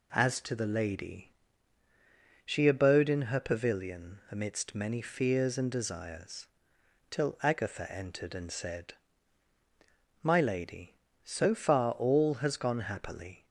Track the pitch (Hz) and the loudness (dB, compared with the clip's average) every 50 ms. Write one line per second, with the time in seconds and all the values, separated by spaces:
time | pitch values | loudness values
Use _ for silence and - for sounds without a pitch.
0 | _ _ - 113 120 127 123 - - - 131 110 113 107 107 110 110 104 98 90 | _ _ 0 2 2 2 0 -4 -6 -6 -4 -2 -2 -2 0 0 0 -2 -2 -6
1 | 82 87 87 92 - _ _ _ _ _ _ _ _ _ _ _ _ _ _ _ | -8 -12 -12 -16 -18 _ _ _ _ _ _ _ _ _ _ _ _ _ _ _
2 | _ _ _ _ _ _ _ _ _ - - - 147 147 135 131 143 139 139 147 | _ _ _ _ _ _ _ _ _ -4 0 6 6 6 6 8 6 8 8 8
3 | 147 147 147 143 135 107 131 131 - - 123 113 123 120 107 95 92 92 90 87 | 6 4 2 0 0 0 -2 -4 0 0 -2 2 2 0 0 0 -2 -6 -8 -10
4 | 87 87 98 101 - - 104 104 104 104 - - - - - 104 101 107 117 120 | -12 -14 -14 -16 -14 -10 -6 -4 -4 -4 -4 -6 -8 -6 -6 -4 -4 -2 -4 -6
5 | 110 - - - 131 127 131 131 131 127 123 135 131 127 127 127 113 - 90 82 | -6 -10 -4 -2 0 2 2 2 2 0 0 -2 -2 -2 -2 -2 -4 -4 -6 -8
6 | 85 85 82 82 87 - - - - _ _ _ _ _ _ _ _ _ _ _ | -8 -10 -12 -12 -14 -14 -16 -16 -16 _ _ _ _ _ _ _ _ _ _ _
7 | _ _ - - 151 139 - - - 147 156 - 113 104 - - 87 - 90 95 | _ _ -2 0 0 0 0 0 2 2 2 2 -2 -4 -4 -8 -10 -8 -8 -8
8 | 95 92 87 - - 85 - 92 87 87 - - - 87 85 87 87 - - _ | -8 -8 -8 -8 -10 -8 -8 -8 -8 -8 -8 -8 -6 -6 -8 -8 -12 -16 -20 _
9 | _ _ _ _ _ _ _ _ _ _ _ _ _ _ _ _ - _ _ _ | _ _ _ _ _ _ _ _ _ _ _ _ _ _ _ _ -20 _ _ _
10 | _ _ _ _ - 156 170 175 151 117 95 90 85 - - 90 87 - _ _ | _ _ _ _ 0 2 4 4 4 2 0 -2 -6 -8 -10 -14 -16 -18 _ _
11 | _ _ _ _ _ - - - - 196 226 - - - 151 131 120 120 - - | _ _ _ _ _ -12 -2 2 2 2 2 2 4 4 4 4 4 2 0 0
12 | 117 127 135 151 151 151 147 110 147 147 139 - - 123 120 120 98 95 101 92 | 2 4 4 6 4 4 2 0 -2 -2 -2 0 -2 -2 -2 -2 -4 -6 -6 -8
13 | - - - - 85 90 92 - _ _ | -8 -10 -10 -12 -12 -14 -16 -18 _ _